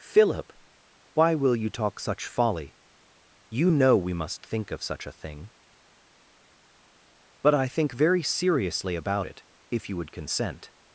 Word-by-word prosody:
"Philip! 430 +1 +4 0.6
why 160 +1 +5
will 135 -5 +3
you 110 -1 -2
talk 105 -2 -3
such - - -4
folly? 105 - -1 0.7
You 150 +11 +2
know 135 -7 +6
we 90 -1 -2
must 80 -3 -6
think 110 -3 -5
of - - -6
such - - -5
a - - -10
thing." 80 +7 -14 1.9
"But 150 +1 +6
I 135 -2 +3
think 150 +3 -1
very 160 +8 +3
seriously 125 - +1
about 100 +3 -2
it - - -14 0.3
if 115 - -4
you 100 - -5
would 85 -3 -7
consent." - - -4
120 Hz, 150 wpm, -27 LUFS, 95-150 Hz, 1.9 s, know